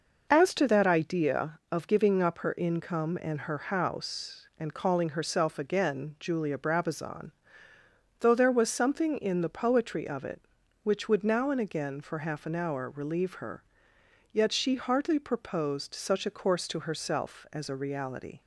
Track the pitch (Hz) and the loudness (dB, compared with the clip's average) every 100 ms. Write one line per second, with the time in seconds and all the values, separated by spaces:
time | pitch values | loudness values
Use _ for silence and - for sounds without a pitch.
0 | _ _ _ 302 370 - 269 208 190 170 | _ _ _ 6 6 4 4 6 6 4
1 | 156 180 147 131 151 156 _ 170 - 208 | 2 0 2 0 -2 -8 _ -4 2 4
2 | 208 190 175 - 170 - 175 170 - 165 | 4 4 2 0 -4 -2 0 -2 -2 -2
3 | 156 175 160 151 - 147 - 190 151 - | -2 -2 -4 -4 -4 -6 -2 0 0 -2
4 | - - - - - _ 156 - 190 175 | -8 -10 -12 -16 -20 _ -8 -2 0 2
5 | 170 151 151 185 160 - 139 185 175 135 | 0 -2 -2 0 0 -2 -2 0 0 -2
6 | 147 147 - 165 151 139 156 165 170 151 | -8 -8 -4 -2 -2 -2 0 0 0 -6
7 | - - - _ _ - - - _ _ | -10 -10 -14 _ _ -20 -20 -20 _ _
8 | _ _ 233 240 254 247 220 - 254 - | _ _ 4 6 6 4 2 2 0 2
9 | 320 285 196 180 165 - 240 247 226 165 | 0 0 0 0 0 0 4 4 2 -6
10 | - 139 - - _ _ _ _ 214 208 | -6 -6 -8 -10 _ _ _ _ -2 -2
11 | - 214 208 220 277 262 208 160 143 139 | 2 2 4 0 0 -2 -2 -2 -4 -6
12 | - 160 156 151 160 170 175 135 127 139 | -8 -6 -4 -6 -4 -4 -2 -4 -6 -6
13 | 147 170 185 - 110 - _ _ _ _ | -4 -2 -2 -4 -10 -10 _ _ _ _
14 | _ _ _ 208 214 - - 254 - 262 | _ _ _ 0 2 2 0 -2 0 0
15 | 294 302 - 240 - 180 147 143 - - | 2 0 0 -6 -2 -2 0 -2 -6 -10
16 | - 196 202 - 202 175 - 165 165 156 | -2 0 -2 -2 0 0 0 -6 -4 -6
17 | - 147 - - - 151 143 135 139 139 | -2 -2 -4 -10 -12 -10 -6 -6 -4 -4
18 | 135 127 - - | -6 -8 -12 -16